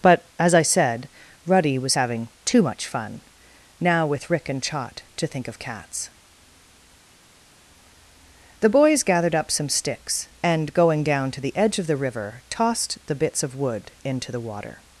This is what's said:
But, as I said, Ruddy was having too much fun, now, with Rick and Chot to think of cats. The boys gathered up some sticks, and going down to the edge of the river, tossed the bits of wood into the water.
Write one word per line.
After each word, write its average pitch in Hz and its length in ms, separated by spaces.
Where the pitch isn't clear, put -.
But, 175 240
as 170 140
I 170 100
said, 127 460
Ruddy 165 320
was 127 180
having 120 360
too 240 160
much - 260
fun, 107 340
now, 170 240
with 143 240
Rick 165 200
and 135 120
Chot - 420
to 160 120
think 127 200
of 113 100
cats. - 520
The 220 100
boys 294 340
gathered 175 300
up 160 160
some 143 200
sticks, - 580
and 160 300
going 160 300
down 139 280
to 135 100
the 135 140
edge 208 240
of 165 80
the 147 100
river, 117 520
tossed - 480
the 151 80
bits 147 280
of 131 120
wood 127 360
into 131 280
the 120 100
water. 104 400